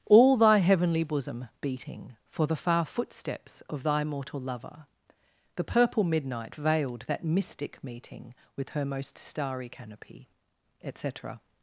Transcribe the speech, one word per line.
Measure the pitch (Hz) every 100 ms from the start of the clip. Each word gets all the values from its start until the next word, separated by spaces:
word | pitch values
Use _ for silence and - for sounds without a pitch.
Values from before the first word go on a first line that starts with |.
all | - 220 262
thy | 247 220 208
heavenly | 180 185 175 165
bosom | 151 147 135 120 123 _
beating | 143 131 - 120 120 117 _
For | - 147
the |
far | 160 - 170
footsteps | 160 - 247 - - 117 - - -
of | 143
thy | 147 151
mortal | 151 143 139 139
lover; | 131 123 - 156 147 _ _ _ _ _ _ -
The |
purple | 165 233 240 233
midnight | 180 160 135 120 113
veiled | - 151 156 139 120
that | - 147
mystic | 165 170 - - 147 -
meeting | 131 120 - 117 107 - _
With | - 135
her | 151
most | 139 135 139 -
starry | - - 139 131 123
canopy;" | - 110 107 - 113 127 _ _ _ _ _
et | 151 -
cetera. | 143 - 113 110 _ _